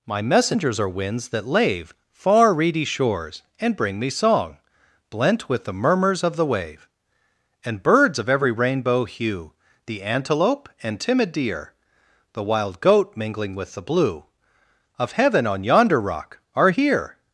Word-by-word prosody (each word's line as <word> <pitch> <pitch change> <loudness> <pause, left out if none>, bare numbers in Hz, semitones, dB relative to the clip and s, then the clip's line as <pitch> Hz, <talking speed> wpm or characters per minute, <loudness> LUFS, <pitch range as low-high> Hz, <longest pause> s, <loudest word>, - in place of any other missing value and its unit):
My 105 -1 -4
messengers 190 - +2
are 105 -3 -1
winds 100 +6 -6
that 115 -4 -5
lave 85 -1 0 0.2
Far 210 - +5
reedy 160 0 0
shores, 105 - -3 0.2
and 230 +1 -1
bring 100 - -3
me 130 +4 -2
song, 220 - +1 0.5
Blent 215 +3 0
with 125 -4 -3
the 100 -3 -8
murmurs 185 - +2
of 170 -1 0
the 165 -1 +1
wave. 85 - -5 0.8
And 110 -5 -7
birds 245 - +5
of 120 +2 -5
every 135 -1 +3
rainbow 125 +1 0
hue, 100 -10 -7 0.3
The 110 -4 -9
antelope, 150 - -1
and 110 -2 -6
timid 240 -5 +1
deer, 135 -10 -5 0.6
The 105 - -7
wild 105 -3 -2
goat 200 +2 +4
mingling 110 -2 -6
with 95 -2 -10
the - - -10
blue - - -1 0.7
Of 125 - -3
heaven 240 - +3
on 100 -3 -3
yonder 225 - +5
rock, - - -8 0.2
are 190 - +6
here. 275 +7 0
125 Hz, 155 wpm, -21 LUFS, -, 0.8 s, are